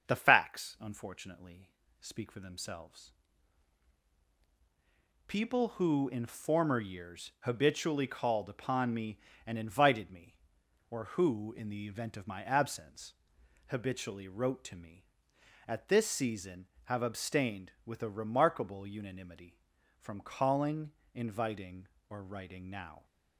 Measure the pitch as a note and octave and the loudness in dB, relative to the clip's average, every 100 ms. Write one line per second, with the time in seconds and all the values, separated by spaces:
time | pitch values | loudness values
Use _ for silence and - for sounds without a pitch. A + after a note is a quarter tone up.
0 | - B2 - A#2 - - - - G#2+ G2+ | 0 6 10 10 8 -10 -12 -10 -12 -10
1 | G2+ F2+ F#2+ F2 F2+ F2 F#2+ _ _ _ | -12 -12 -14 -14 -18 -20 -20 _ _ _
2 | - - G#2 G#2+ F#2+ F2+ - E2+ E2 - | -12 -10 -10 -10 -12 -10 -8 -10 -12 -20
3 | - _ _ _ _ _ _ _ _ _ | -20 _ _ _ _ _ _ _ _ _
4 | _ _ _ _ _ _ _ _ _ _ | _ _ _ _ _ _ _ _ _ _
5 | _ _ - G3+ A#3+ B3 A#3 - F3 C#3+ | _ _ -4 -2 2 2 2 2 4 4
6 | C3+ B2 A#2 - - D#3+ D#3+ B2 G2 F2+ | 2 -2 -6 -6 2 4 4 2 -2 -10
7 | F2 F2 - _ B2 A#2 C#3+ D3 E3+ D3 | -12 -14 -16 _ -4 4 4 4 0 0
8 | C3+ - A#2+ A2 G#2 - - B2+ B2 A#2 | -2 0 2 2 -2 -8 0 2 2 0
9 | A2 G#2 - - - A2+ A2 - C#3+ A#2 | -4 -8 -18 -16 -6 -6 -2 6 6 6
10 | F2 F2+ F2 _ _ _ _ _ _ A#2 | -4 -16 -18 _ _ _ _ _ _ -10
11 | G#2+ - F3 G#2+ G#2+ A#2 A2 G#2 G#2 G2+ | -6 2 4 4 -4 -8 -8 -6 -6 -6
12 | A2+ G#2+ G2 F#2+ G2 C3+ C#3+ - D2+ - | -8 -8 -8 -8 2 4 4 -2 -12 -18
13 | - _ _ _ - _ - C3 B2 A#2+ | -20 _ _ _ -20 _ -8 -4 -2 -4
14 | - G2 F#2+ F#2+ B2+ C3 - F2+ E2 F2 | -6 -8 -12 -2 -2 -2 -10 -14 -16 -20
15 | _ _ _ _ - - - A2+ - G3+ | _ _ _ _ -20 -18 -6 -6 4 4
16 | G#3+ - B2+ A2 F#2 F2+ F#2 - - B2 | 4 -2 -2 -2 -10 -14 -18 -20 -4 0
17 | A#2+ A2 - D3+ B2+ G2+ F#2 _ - A2+ | 0 -2 0 2 2 -2 -12 _ -12 -6
18 | A2+ G#2 A2 B2 E3 - G2+ G2 G2+ G#2 | -6 -4 0 6 6 4 -6 -6 -10 -10
19 | G2+ F#2 F#2 E2+ F2 _ _ _ _ _ | -10 -12 -14 -16 -20 _ _ _ _ _
20 | - G2+ - - C3+ C#3 D3 D#3 D3+ _ | -10 -10 -10 0 4 4 2 -2 -6 _
21 | _ B2 A#2 G2+ A2+ G#2 F#2 F#2 F#2+ _ | _ -6 -4 -2 -2 -2 -10 -12 -16 _
22 | _ G#2 F#2+ G2 F#2 F#2 F#2 G2 E2+ D#2 | _ -12 -10 -10 -10 -12 -10 -10 -12 -16
23 | _ _ _ | _ _ _